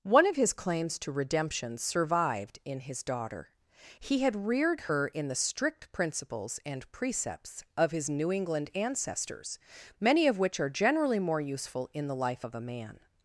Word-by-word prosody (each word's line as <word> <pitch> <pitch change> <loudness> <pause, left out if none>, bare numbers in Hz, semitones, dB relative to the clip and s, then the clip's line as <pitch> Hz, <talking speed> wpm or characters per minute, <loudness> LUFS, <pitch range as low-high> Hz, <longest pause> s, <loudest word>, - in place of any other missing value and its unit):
One 265 - +9
of 400 -1 +3
his 240 -7 +5
claims 165 -3 -2
to 150 - -6
redemption 140 -4 -1
survived 165 - +1
in 135 -1 -6
his 130 -1 -7
daughter. 120 -4 -5 0.5
He 275 -2 +1
had 210 -6 +1
reared 315 +8 +2
her 145 -3 +2
in 150 -1 -5
the 130 - -4
strict 300 - 0
principles 155 -6 -3
and 140 -3 -9
precepts 250 -2 -4
of 165 0 +4
his 160 -3 -1
New 150 +4 0
England 165 -6 -1
ancestors, 235 +7 -2 0.4
many 280 +9 +6
of 255 -7 +5
which 190 -1 +1
are 140 -3 +1
generally 240 - +4
more 165 -5 +1
useful 135 -3 -5
in 150 -1 -4
the 140 -1 -3
life 125 -1 -2
of 125 - -8
a 115 - -7
man. 120 -3 -9
160 Hz, 170 wpm, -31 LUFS, 135-215 Hz, 0.5 s, One